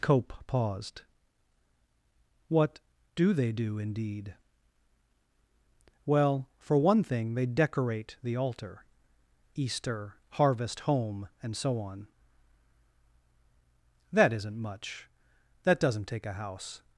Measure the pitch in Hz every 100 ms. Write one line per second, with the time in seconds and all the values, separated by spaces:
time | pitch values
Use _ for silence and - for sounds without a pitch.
0 | - 135 - - - 131 110 98 104 -
1 | _ _ _ _ _ _ _ _ _ _
2 | _ _ _ _ _ 160 151 - _ _
3 | _ - 180 175 117 110 113 107 104 104
4 | 110 104 101 90 _ _ _ _ _ _
5 | _ _ _ _ _ _ _ _ _ _
6 | - 147 143 139 131 _ - 147 151 220
7 | - 120 113 117 127 123 151 - 123 110
8 | 107 - 123 117 131 113 98 90 _ _
9 | _ _ _ _ _ - 127 - - 110
10 | 104 - _ - 143 117 120 - - 139
11 | 110 101 98 _ 117 107 139 117 98 98
12 | 104 _ _ _ _ _ _ _ _ _
13 | _ _ _ _ _ _ _ _ _ _
14 | _ 196 160 110 104 110 110 98 - -
15 | - _ _ _ _ _ - 175 143 107
16 | 101 113 107 98 104 95 - - _